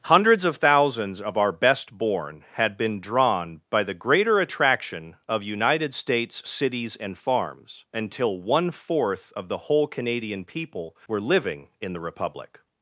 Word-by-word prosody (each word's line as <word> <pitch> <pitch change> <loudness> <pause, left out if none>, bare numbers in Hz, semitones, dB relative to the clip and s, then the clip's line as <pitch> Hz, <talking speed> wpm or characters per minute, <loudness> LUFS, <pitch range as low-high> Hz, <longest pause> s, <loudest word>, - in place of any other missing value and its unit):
Hundreds 220 +1 +7
of 170 -6 +1
thousands 125 -9 +4
of 105 +1 -6
our 105 -1 +4
best 80 - +2
born 75 0 -3
had 110 -3 +1
been 110 -1 -2
drawn 95 -7 +1
by - - +3
the - - -6
greater 210 0 +4
attraction 80 - +1
of 110 -2 -1
United 115 +9 +1
States 115 -2 -2
cities 125 -5 -2
and 95 -4 -9
farms, 125 +2 -3
until 105 -4 -3
one 165 - +1
fourth 160 -1 -3
of 100 -3 -9
the - - -3
whole 150 0 +2
Canadian 110 -8 -5
people 160 - -9
were - - -3
living 70 -1 0
in 90 - -6
the 85 - -8
Republic. 85 0 -8
110 Hz, 155 wpm, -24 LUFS, 95-145 Hz, -, Hundreds